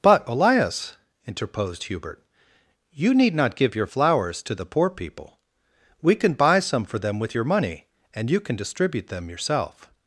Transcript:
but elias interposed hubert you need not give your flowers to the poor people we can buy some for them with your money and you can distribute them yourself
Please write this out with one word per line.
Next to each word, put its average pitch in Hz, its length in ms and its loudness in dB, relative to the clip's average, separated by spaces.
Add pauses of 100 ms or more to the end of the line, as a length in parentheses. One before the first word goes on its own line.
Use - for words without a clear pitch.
but 196 260 6
elias 143 680 0 (300)
interposed 98 560 -6
hubert 82 420 -10 (680)
you 175 220 0
need 254 220 4
not 143 200 2
give 131 200 2
your 107 120 0
flowers 127 580 0
to 113 120 -6
the 90 100 -8
poor 170 240 0
people 80 500 -12 (640)
we 175 140 4
can 190 180 0
buy 156 260 4
some 127 260 -2
for 107 140 -6
them 104 200 -4
with 110 160 -6
your 117 100 -2
money 127 440 -2 (260)
and 113 160 -4
you 190 100 2
can 143 160 -4
distribute 123 520 -4
them 87 220 -10
yourself - 640 -6 (160)